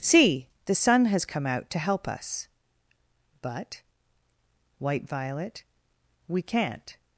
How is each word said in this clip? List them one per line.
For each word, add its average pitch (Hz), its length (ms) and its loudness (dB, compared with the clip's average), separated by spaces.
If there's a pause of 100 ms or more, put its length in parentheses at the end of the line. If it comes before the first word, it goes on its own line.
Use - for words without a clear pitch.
"See! 185 440 6 (180)
the 294 80 0
sun 247 360 4
has 196 180 0
come 143 200 -4
out 127 260 -4
to 170 80 -4
help 185 280 -2
us." - 400 -10 (920)
"But/ 127 420 -10 (960)
white 139 300 -4
Violet, 143 560 -6 (640)
"we 180 120 0
can't. 170 560 -4 (200)